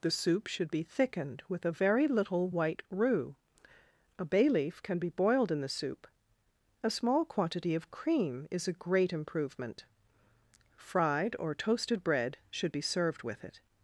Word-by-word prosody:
The 165 - 0
soup 175 +4 +2
should 180 -6 -3
be 160 - 0
thickened 170 - -2
with 180 -3 -5
a 170 - +1
very 205 - +4
little 195 -8 +1
white 165 -1 -1
roux, 225 +7 +1 0.8
a 185 - -4
bay 195 - +5
leaf 175 - +1
can 180 -3 -2
be 175 0 -2
boiled 205 - +3
in 150 - 0
the 135 - -4
soup; - - -5 0.7
a 225 - +1
small 255 +8 +2
quantity 175 - -1
of 165 - -6
cream 175 - -1
is 180 -1 -3
a 180 -3 -4
great 185 0 +3
improvement. 150 -7 -5 0.9
Fried 165 +4 +1
or 155 - -3
toasted 230 +3 0
bread 145 -5 +1
should 170 - -2
be 145 - -3
served 165 -1 0
with 115 -3 -7
it. - - -14
175 Hz, 165 wpm, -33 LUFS, 160-205 Hz, 0.9 s, bay